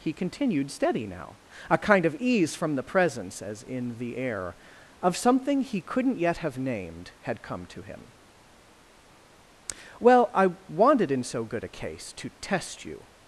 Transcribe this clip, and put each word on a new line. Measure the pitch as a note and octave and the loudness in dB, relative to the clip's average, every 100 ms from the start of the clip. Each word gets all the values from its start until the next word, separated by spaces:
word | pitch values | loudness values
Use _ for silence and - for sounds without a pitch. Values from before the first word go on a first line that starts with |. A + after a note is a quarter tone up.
He | E3 | -6
continued | D3 F3+ - C#4+ D3+ C#3 | -4 -6 -2 0 0 -2
steady | - D#4+ G3+ | -2 -2 -2
now; | G#2+ F2+ D2 - - - - | -6 -10 -14 -18 -20 -18 0
a | D#3+ | 0
kind | - G3 E3 | 4 4 4
of | |
ease | D3 B3 A#3+ D#3 | 0 0 2 2
from | - D#3+ | 0 -2
the | C#3 | -2
presence, | A#2+ F#3+ F3 B2 F#2 - | 0 2 2 0 -10 -10
as | G2 G#2+ | -10 -10
in | - B2+ B2 A#2 | -8 -6 -6 -6
the | B2 A#2+ | -8 -4
air, | B2+ G2+ F2+ - - - - - | -4 -4 -6 -10 -20 -20 -20 -2
of | F3+ | -2
something | F3+ B3 C4 C4 C#4 | 2 4 4 2 0
he | B3 G3 | 0 -4
couldn't | - C4 C4 A#3+ | -2 0 0 2
yet | E3+ E3 | 0 0
have | D#3+ B2 | -4 -4
named | C3+ A2 F2 E2 F2+ - | -4 -4 -6 -12 -16 -12
had | - A2+ | -8 -6
come | - G2 F2+ | -6 -10 -10
to | - | -14
him. | - - - - - - - - - - - - - - - - - - - - - - | -14 -16 -18 -20 -20 -20 -20 -20 -20 -20 -20 -20 -20 -20 -20 -20 -20 -18 -16 -16 -20 4
"Well, | A3 B3 A#3 | 8 8 6
I | G3 F#3+ E3 - | 4 4 2 -8
wanted | D#3 A#3+ C#4+ D#3 | 4 6 6 4
in | C3+ | 0
so | A#2+ B2+ | -2 -4
good | A2+ A2+ | -4 -6
a | F#2 | -8
case | - G2+ D#2+ - | -8 -10 -10 -14
to | - B2 | -12 -14
test | - - F#3 - - | -12 -4 -4 -4 -12
you." | D#2+ D2+ - - | -12 -14 -16 -20